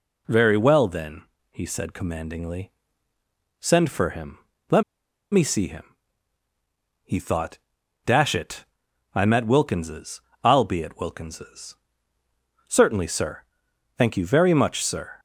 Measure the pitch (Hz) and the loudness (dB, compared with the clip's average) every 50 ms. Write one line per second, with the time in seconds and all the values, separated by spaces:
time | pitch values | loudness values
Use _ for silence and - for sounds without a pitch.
0 | _ _ _ _ _ - 110 113 117 110 104 107 107 139 151 151 123 95 90 85 | _ _ _ _ _ 0 2 4 6 6 4 4 4 4 6 4 4 2 -2 -6
1 | 78 76 76 85 - _ _ _ _ _ _ - 87 - - - 85 80 _ - | -8 -8 -12 -16 -20 _ _ _ _ _ _ -10 -10 -8 -8 -8 -10 -10 _ -8
2 | 95 85 82 80 80 80 82 82 85 82 85 90 95 _ _ _ _ _ _ _ | -8 -6 -6 -8 -8 -10 -8 -10 -8 -8 -8 -10 -10 _ _ _ _ _ _ _
3 | _ _ _ _ _ _ _ _ _ _ _ _ - - 170 170 170 143 - - | _ _ _ _ _ _ _ _ _ _ _ _ 0 2 2 2 2 0 -2 -4
4 | 92 78 - 85 78 71 73 _ _ _ _ _ _ _ 151 208 220 _ _ _ | -4 -4 -4 -10 -14 -14 -16 _ _ _ _ _ _ _ 2 2 2 _ _ _
5 | _ _ _ _ _ _ 202 196 151 - - 110 92 80 - 80 - _ _ _ | _ _ _ _ _ _ 2 2 2 2 -2 -2 -4 -4 -6 -16 -18 _ _ _
6 | _ _ _ _ _ _ _ _ _ _ _ _ _ _ _ _ _ _ _ _ | _ _ _ _ _ _ _ _ _ _ _ _ _ _ _ _ _ _ _ _
7 | _ _ - 90 - - 92 82 82 - - _ _ _ _ _ _ _ _ _ | _ _ -6 -6 -2 -2 -2 -2 -2 -6 -12 _ _ _ _ _ _ _ _ _
8 | _ - 113 143 147 - - 87 78 _ - - - _ _ _ _ _ _ _ | _ 2 2 2 2 2 -2 -6 -6 _ -16 -18 -18 _ _ _ _ _ _ _
9 | _ _ _ 95 98 107 113 120 117 107 123 147 - - 104 87 80 80 76 - | _ _ _ 0 2 2 2 2 2 2 2 2 2 0 -4 -6 -6 -8 -12 -14
10 | - - - - _ _ _ _ - 120 135 139 113 92 104 85 78 76 - - | -14 -16 -18 -18 _ _ _ _ 4 4 4 4 4 0 -2 -4 -4 -8 -8 -8
11 | 90 82 - - 82 80 76 - - - _ - - - - _ _ _ _ _ | -8 -8 -8 -10 -12 -12 -12 -16 -18 -20 _ -20 -20 -20 -20 _ _ _ _ _
12 | _ _ _ _ _ _ _ _ _ _ _ _ _ _ - - 233 165 110 98 | _ _ _ _ _ _ _ _ _ _ _ _ _ _ 4 4 4 4 4 -2
13 | 85 80 - - 87 76 - - _ _ _ _ _ _ _ _ _ _ _ - | -4 -4 -4 -6 -6 -6 -6 -14 _ _ _ _ _ _ _ _ _ _ _ 0
14 | 123 110 - - - 87 120 156 180 185 170 147 113 90 - - - - - 80 | 0 0 0 -2 -2 2 2 2 4 4 2 2 0 0 -2 -6 -6 -6 -6 -8
15 | - - - - | -10 -12 -16 -20